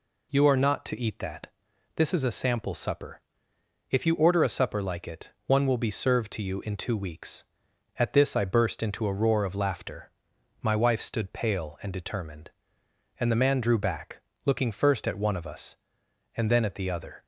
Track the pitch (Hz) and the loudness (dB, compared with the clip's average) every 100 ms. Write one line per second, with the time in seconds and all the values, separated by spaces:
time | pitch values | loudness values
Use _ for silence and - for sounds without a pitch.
0 | _ _ _ 139 143 131 139 143 - 110 | _ _ _ 4 6 6 4 0 -4 -2
1 | 117 - 82 78 - _ _ _ _ - | -4 -4 -8 -8 -16 _ _ _ _ -2
2 | 156 160 131 - 131 120 101 87 - 87 | 0 2 2 0 0 0 -2 -2 -2 -4
3 | 78 - _ _ _ _ _ _ _ - | -8 -14 _ _ _ _ _ _ _ 0
4 | 165 165 160 170 135 - 127 104 98 90 | 0 4 4 4 2 2 0 0 -2 -4
5 | - 82 - _ - 135 135 123 117 - | -8 -12 -14 _ 2 2 4 0 0 0
6 | 131 123 107 - 95 95 - 107 - 110 | 2 2 0 -6 -4 -4 -4 -4 -2 -2
7 | 95 80 - - - _ _ _ _ - | -4 -6 -6 -6 -8 _ _ _ _ -2
8 | 120 143 147 117 98 117 113 - 107 - | 4 4 4 2 2 2 2 0 -4 -2
9 | 104 98 113 107 98 98 98 92 - 78 | -2 2 2 2 0 0 -2 -2 -10 -14
10 | - _ _ _ _ _ 113 107 120 117 | -16 _ _ _ _ _ -2 2 2 2
11 | - 113 98 - 113 95 78 76 101 90 | -2 -4 -6 -2 -2 0 -4 -8 -6 -6
12 | - 101 80 76 78 _ _ _ _ _ | -6 -6 -8 -12 -18 _ _ _ _ _
13 | _ _ 120 113 131 135 117 113 98 76 | _ _ 0 2 2 2 2 2 0 -4
14 | - - _ _ - 135 123 - 143 135 | -10 -20 _ _ -2 0 -2 2 2 2
15 | 110 98 104 95 80 69 - - _ _ | -2 -2 -2 -2 -6 -6 -8 -8 _ _
16 | _ _ _ - 110 120 110 - 92 87 | _ _ _ -4 2 2 0 -2 -4 -4
17 | 80 - | -8 -16